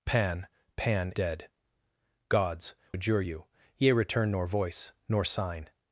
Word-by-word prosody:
Pan, 95 -7 +1 0.3
Pan 90 -5 0
dead. 85 -6 -3 0.8
Gods! 85 -3 +2 0.2
adjure 100 +2 +1
you, 85 -4 -7 0.3
Ye 135 -1 +6
return 115 -2 +2
nor 90 -3 -1
voice 90 -3 0 0.2
nor 105 -3 +2
sign! 85 -5 +1
95 Hz, 120 wpm, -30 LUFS, 85-105 Hz, 0.8 s, Ye